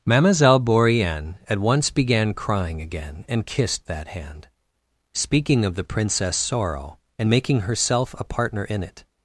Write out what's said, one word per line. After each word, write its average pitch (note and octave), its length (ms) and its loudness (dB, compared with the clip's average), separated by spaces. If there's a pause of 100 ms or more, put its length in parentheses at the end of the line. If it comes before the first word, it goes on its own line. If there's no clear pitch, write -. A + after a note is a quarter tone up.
Mademoiselle C#3+ 560 6
Bourienne A2+ 760 2 (120)
at G#2+ 120 -2
once B2 320 2
began A2+ 420 0
crying F2+ 480 -4
again D#2 480 -12
and A#2 160 -2
kissed - 400 -4
that D#2 220 -8
hand, D2+ 400 -14 (680)
speaking C#3+ 500 0
of F#2+ 120 -2
the F#2 80 -6
princess' G2+ 540 -2
sorrow D#2+ 600 -4 (200)
and A2 120 0
making B2 340 2
herself A#2+ 580 -2
a - 40 -6
partner A2 420 -4
in G#2 180 -4
it. - 240 -12 (180)